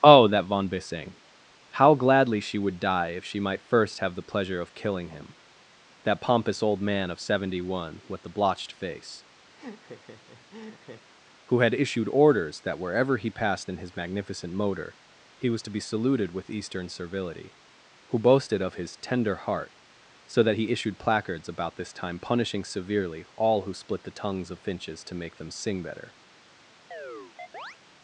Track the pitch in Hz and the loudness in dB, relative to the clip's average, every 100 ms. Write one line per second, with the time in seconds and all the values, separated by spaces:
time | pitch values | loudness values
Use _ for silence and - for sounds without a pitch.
0 | 147 143 107 101 92 98 98 92 - 82 | 12 12 10 4 0 -2 0 -4 -6 -10
1 | 76 - - - - - - - 139 143 | -10 -16 -20 -20 -20 -20 -14 6 6 8
2 | 127 135 123 107 - 104 101 87 98 92 | 6 6 4 0 -2 -2 -2 0 0 0
3 | 85 90 - 101 98 95 - 120 104 - | -2 -6 -8 -4 -4 -4 2 2 2 -2
4 | 95 90 - 104 95 90 85 - 107 95 | -6 -6 -6 -4 -4 -6 -8 -8 -6 -6
5 | 85 78 - - - - - - - - | -8 -14 -18 -20 -20 -20 -20 -20 -20 -6
6 | - 101 - 120 107 101 107 101 104 101 | -2 -2 2 2 2 0 0 0 0 -2
7 | 90 85 - 101 95 92 90 92 82 82 | -2 -6 -2 -2 0 -4 -4 -4 -6 -12
8 | - 95 87 92 98 92 - - 92 73 | -12 -12 -8 0 0 0 -8 -10 -10 -10
9 | - - - - - - 269 214 - 113 | -14 -18 -20 -20 -20 -18 -18 -18 -20 -20
10 | - 110 - 123 - 214 220 220 - 110 | -20 -20 -20 -20 -20 -18 -18 -18 -20 -20
11 | - - - - - 123 117 120 139 120 | -20 -20 -20 -20 0 4 4 2 0 0
12 | 107 131 151 117 78 - - 76 90 101 | 0 6 6 6 -2 -6 -8 -6 -4 -2
13 | 135 127 117 - 110 92 - 87 87 90 | 0 -2 -4 -4 -2 -2 -6 -10 -10 -8
14 | 87 101 98 98 87 95 104 90 - - | -6 -6 -6 -10 -8 -2 -2 -4 -10 -16
15 | - - - - 127 113 - 101 - 110 | -20 -20 -20 -6 -4 -4 -6 -8 -6 -2
16 | 123 131 95 92 - 107 - 95 90 - | 0 0 -2 -6 -8 -10 -8 -8 -10 -10
17 | 87 98 90 80 87 - - - - - | -8 -6 -6 -10 -16 -20 -20 -20 -20 -20
18 | - 123 117 135 - 101 92 - 87 - | -6 2 6 4 4 -2 -2 -6 -12 -12
19 | - 127 107 90 - 92 71 - - - | -4 0 0 -2 -2 -4 -4 -16 -20 -20
20 | - - - - 110 107 110 120 110 95 | -20 -20 0 4 4 2 0 0 -2 -2
21 | - 107 - 82 - 85 85 - 90 - | 0 0 0 -8 -8 -6 -6 -6 -12 -8
22 | 90 87 - 120 113 104 92 101 90 104 | -8 -8 -2 0 0 -4 -6 -10 -2 -2
23 | 90 80 78 - 110 107 95 90 - 95 | -2 -8 -14 -2 0 0 -2 -12 -8 -8
24 | 95 - 104 95 87 90 - 90 - 80 | -8 -8 -6 -6 -8 -10 -8 -8 -10 -14
25 | - 90 82 - 80 - 117 95 80 - | -12 -10 -12 -12 -14 -8 -6 -6 -8 -12
26 | - - - - - - - - - - | -16 -20 -20 -20 -20 -20 -20 -20 -18 -16
27 | 554 453 370 - 719 807 932 1077 - - | -14 -16 -18 -20 -18 -16 -16 -18 -20 -20